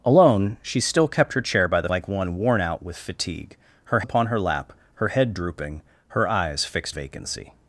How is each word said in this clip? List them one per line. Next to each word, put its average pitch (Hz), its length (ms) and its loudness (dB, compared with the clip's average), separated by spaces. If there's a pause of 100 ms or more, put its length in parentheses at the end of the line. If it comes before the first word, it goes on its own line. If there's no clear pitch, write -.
Alone, 120 600 6
she - 160 -2
still 160 280 2
kept - 260 0
her 131 80 0
chair 98 260 2
by 87 120 2
the 85 100 -2
like 90 220 -2
one 95 260 -2
worn 113 240 2
out 85 240 -2
with 87 140 -10
fatigue, - 580 -10 (300)
her 113 160 0
upon 117 260 0
her 110 140 -2
lap, 78 320 -2 (240)
her 107 140 -2
head 127 240 0
drooping, 78 480 -8 (260)
her 113 180 0
eyes 87 380 -2
fixed - 320 -8
vacancy. 64 640 -12 (140)